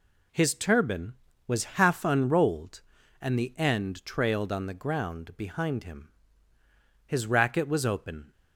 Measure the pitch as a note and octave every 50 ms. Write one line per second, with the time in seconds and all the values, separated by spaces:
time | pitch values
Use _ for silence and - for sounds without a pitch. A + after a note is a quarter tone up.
0 | _ _ _ _ _ _ _ - E3 D3 - - - F#3+ A3 B3 F3+ A2+ G2 E2
1 | E2+ A2 B2 _ _ _ _ _ _ - B2 A2 - - - - F#3+ F3+ E3+ -
2 | - E3 C#3+ C#3 C3 B2+ D3+ F3+ E3 A2 E2+ D2+ D#2+ F2 - - _ _ _ _
3 | _ _ _ _ - C3 B2+ A#2+ A#2 B2+ - - D#3+ D3 B2 G#2+ G2+ F#2+ F#2 -
4 | _ - - - B2 A2+ A2 G#2 G#2 F#2 G2 F#2+ F#2+ F#2+ F#2 F#2 - C#3 D#3+ D#3
5 | A2 E2+ E2 E2 E2 - - - G#2+ F#2 - - E3 D#3+ C#3 A2+ - F2+ D#2 C#2+
6 | D2 - _ _ _ _ _ _ _ _ _ _ _ _ _ _ _ _ _ _
7 | _ _ D3+ C3 A2+ G#2+ B2 A#2 A#2 B2 - E3+ D3+ C3+ D3+ D#3 B2+ A#2 G#2 F#2
8 | _ G2 D#2+ D2+ C#2+ C#2 _ _ _ _ _